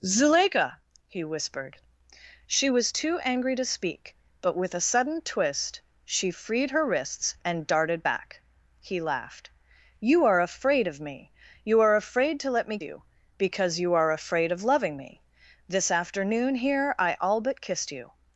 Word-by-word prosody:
"Zuleika!" 300 - +4 0.3
he 180 -4 -8
whispered. 155 -4 -6 0.7
She 275 -1 +3
was 245 -3 +3
too 325 +3 -1
angry 255 -1 -1
to 260 - -1
speak, 180 - -5 0.2
but 180 -2 -1
with 185 -1 -3
a 175 - -4
sudden 255 - +2
twist 140 - -2 0.2
she 185 - 0
freed 240 - -2
her 315 +2 +2
wrists - - -2
and 170 -3 -3
darted 160 +1 +1
back. - - -3 0.4
He 185 -3 -6
laughed. 160 - -6 0.5
"You 290 +9 +4
are 180 - +6
afraid 250 +8 +1
of 155 -4 -7
me. 145 -3 -13 0.3
You 225 +1 +5
are 215 -1 +6
afraid 270 +7 0
to 275 -1 -3
let 230 -3 0
me 215 -1 -5
you, - - -12 0.4
because 185 -3 0
you 175 0 0
are 160 -2 +4
afraid 165 +2 -1
of 180 +3 -4
loving 255 - +2
me. 135 - -17 0.4
This 190 0 +1
afternoon 200 +9 0
here 275 +2 0
I 180 -2 +1
all 205 +5 +1
but 270 +3 -3
kissed 185 -6 -4
you. 125 -4 -13
200 Hz, 165 wpm, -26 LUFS, 170-260 Hz, 0.7 s, are